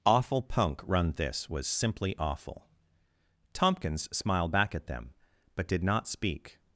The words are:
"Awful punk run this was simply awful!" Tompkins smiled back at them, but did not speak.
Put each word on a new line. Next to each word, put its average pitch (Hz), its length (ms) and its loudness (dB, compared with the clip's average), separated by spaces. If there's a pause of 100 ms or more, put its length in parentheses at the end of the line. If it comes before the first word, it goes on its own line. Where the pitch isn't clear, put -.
"Awful 127 360 4
punk 92 440 0
run 87 260 4
this - 380 -4
was 71 180 -4
simply 98 500 -2
awful!" 71 500 -4 (840)
Tompkins 101 580 0
smiled 90 400 0
back 98 220 0
at 78 140 -8
them, 60 260 -8 (420)
but 92 120 -4
did 87 160 0
not 104 240 2
speak. - 500 -6 (180)